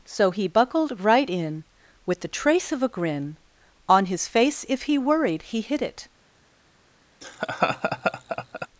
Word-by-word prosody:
So 200 -4 +2
he 195 0 -2
buckled 250 - +2
right 230 +7 +5
in 160 -3 -4 0.4
with 180 0 -2
the 170 - -6
trace 305 - +1
of 305 -4 -3
a 265 - +2
grin 155 -6 -5 0.5
On 190 +1 +6
his 180 -2 -2
face. 270 +6 +2
If 265 -2 -2
he 295 0 +1
worried 275 - +1
he 225 -1 -4
hid 280 +7 -3
it. - - -8
220 Hz, 135 wpm, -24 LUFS, 180-280 Hz, 0.5 s, On